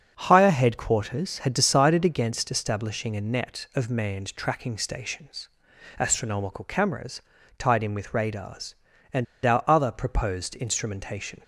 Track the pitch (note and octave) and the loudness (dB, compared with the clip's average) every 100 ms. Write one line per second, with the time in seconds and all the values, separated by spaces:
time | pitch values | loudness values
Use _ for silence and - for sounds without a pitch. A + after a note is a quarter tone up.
0 | _ - - F#3 G3 C#3 B2+ G#2+ - A2+ | _ -12 6 8 8 6 2 2 0 0
1 | G2+ B2+ F#3+ - - B2 - C#3 C#3+ E3+ | 0 -6 -6 -4 -2 2 4 6 6 6
2 | F3+ C#3+ A#2 A#2 - B2+ - G#2 A2 G2 | 2 0 -2 -2 -4 -4 -2 -4 -4 -6
3 | A#2 G#2 G#2 B2 - - - - A#2 A#2+ | -6 -4 -2 -2 -4 -10 -6 -4 -2 -2
4 | G#2 F#2+ G2 - - - B2+ A2 - C3+ | -2 -4 -8 -6 -6 -4 -8 -6 -6 -6
5 | A#2 - C#3+ - - _ _ _ - - | -8 -10 -12 -16 -18 _ _ _ -20 -6
6 | B2+ - A#2 G2+ G2 - - - G3+ B2 | -2 0 -2 -4 -4 -8 -6 -2 0 -2
7 | B2 - _ _ _ _ B2+ A#2 G#2+ G#2 | -10 -14 _ _ _ _ 2 2 0 -4
8 | - A#2+ A2 G#2 F#2+ - - _ _ _ | -4 -2 -2 -4 -10 -14 -16 _ _ _
9 | _ C3 A#2+ _ B2 A#2 - D#3 B2+ - | _ -4 -4 _ 2 4 6 4 4 -2
10 | B2 - A2 F#2 - - A2+ - A2+ G2 | -2 0 0 -4 -6 -8 -4 -4 -4 -8
11 | - G2+ - - | -8 -8 -10 -14